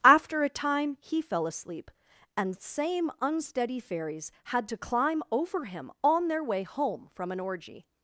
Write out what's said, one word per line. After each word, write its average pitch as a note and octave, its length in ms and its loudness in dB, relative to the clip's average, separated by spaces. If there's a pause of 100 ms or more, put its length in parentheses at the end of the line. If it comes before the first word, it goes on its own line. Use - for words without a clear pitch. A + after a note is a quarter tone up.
After D4+ 400 8
a C#4+ 60 2
time C#4+ 500 -2
he D#4+ 220 -4
fell E3+ 240 -2
asleep, - 460 -10 (440)
and F#3+ 240 -2
same E4+ 520 -2 (100)
unsteady C4 580 -2
fairies D#3+ 520 -6 (140)
had B3 220 -2
to A3+ 100 -6
climb C#4+ 520 0
over D4+ 360 -2
him E3+ 260 -10 (100)
on E4 260 4
their D#4+ 140 0
way G#3 200 0
home F3+ 500 -4
from F#3 200 -6
an F#3 80 -4
orgy. F3+ 440 -8 (200)